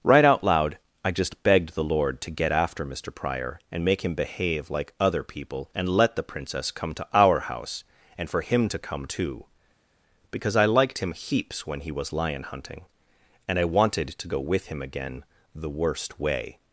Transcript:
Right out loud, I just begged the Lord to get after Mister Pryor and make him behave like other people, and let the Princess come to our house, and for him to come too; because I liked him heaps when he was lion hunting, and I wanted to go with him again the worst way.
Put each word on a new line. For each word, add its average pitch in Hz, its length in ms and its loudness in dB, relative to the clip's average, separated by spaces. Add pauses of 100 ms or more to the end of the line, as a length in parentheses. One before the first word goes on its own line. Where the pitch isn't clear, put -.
Right 147 220 8
out 139 180 6
loud, 78 360 2 (260)
I 95 60 2
just - 320 -2
begged 92 320 4
the 80 80 -2
Lord 76 380 0
to - 100 -8
get 78 200 -2
after 80 320 0
Mister 69 280 -10
Pryor 65 480 -6 (120)
and 85 140 -4
make 95 180 2
him 87 120 -2
behave 76 560 -4
like 73 280 -4
other 87 220 2
people, 69 540 -10
and 92 120 -2
let 101 280 4
the 92 80 -2
Princess - 480 -8
come - 240 -6
to - 180 -8
our 95 280 6
house, - 420 -10 (340)
and 85 100 -6
for 82 140 -2
him 117 280 2
to 101 100 -4
come 71 260 -8
too; 69 440 -6 (840)
because 104 240 -4
I 107 120 6
liked 127 320 2
him 87 140 -2
heaps - 540 -6
when 73 140 -6
he 76 100 -8
was 71 220 -6
lion 78 300 -2
hunting, - 420 -12 (600)
and 92 120 0
I 87 60 4
wanted 85 440 2
to - 200 -12
go 73 100 -2
with 78 280 0
him 73 160 -8
again 65 420 -8 (300)
the 78 160 -6
worst 78 500 -4
way. 69 380 -4 (140)